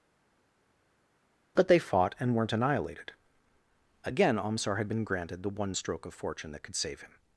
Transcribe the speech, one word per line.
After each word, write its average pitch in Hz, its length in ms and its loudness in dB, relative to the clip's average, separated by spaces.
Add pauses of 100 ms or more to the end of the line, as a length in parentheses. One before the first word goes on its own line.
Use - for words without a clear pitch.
(1600)
But 185 100 6
they 175 140 8
fought 95 400 2
and 123 160 2
weren't 113 160 0
annihilated. 110 600 -2 (920)
Again 139 340 2
Omsar 107 380 -2
had 104 140 -2
been 110 160 0
granted 90 380 -4
the 101 60 -4
one 98 280 -4
stroke - 300 -4
of 87 80 -12
fortune 80 380 -8
that 73 120 -14
could - 120 -16
save 71 280 -6
him. - 100 -20 (240)